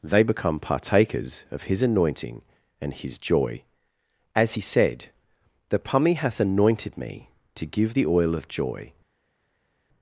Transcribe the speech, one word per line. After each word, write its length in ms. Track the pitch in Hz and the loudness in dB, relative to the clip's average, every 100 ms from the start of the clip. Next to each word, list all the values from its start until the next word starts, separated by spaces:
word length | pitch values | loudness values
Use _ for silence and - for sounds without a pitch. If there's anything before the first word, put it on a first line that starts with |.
They 200 | 78 101 | 4 4
become 360 | 113 110 87 78 | 4 2 -2 -2
partakers 840 | - - - 101 110 62 62 - - | -2 -4 4 4 4 0 -6 -12 -10
of 120 | 69 | -12
His 200 | - 98 | -4 0
anointing 580 | 123 104 80 67 57 57 _ _ _ _ | 2 2 2 0 -8 -12 _ _ _ _
and 140 | 71 | -10
His 260 | 69 67 58 | -8 -10 -8
joy. 420 | - 82 62 58 _ _ _ _ _ _ _ | 0 2 2 -6 _ _ _ _ _ _ _
As 200 | 110 113 | 2 2
He 100 | 113 | 0
said," 460 | - 127 90 60 - _ _ _ _ _ _ | 0 2 2 0 -18 _ _ _ _ _ _
The 100 | 104 | -4
Pummy 360 | - 135 160 | 0 2 2
hath 240 | 165 135 - | 0 -4 -2
anointed 600 | 101 98 104 113 - - | 0 4 2 2 -6 -10
Me 320 | 58 50 - _ _ | -12 -14 -18 _ _
to 100 | - | -10
give 300 | 78 104 110 | -6 -2 0
the 120 | 123 | 0
oil 300 | 78 87 85 | 2 2 2
of 140 | 82 - | -2 -6
joy." 460 | - 65 50 53 _ _ _ _ _ _ _ _ _ _ _ | -6 -6 -6 -14 _ _ _ _ _ _ _ _ _ _ _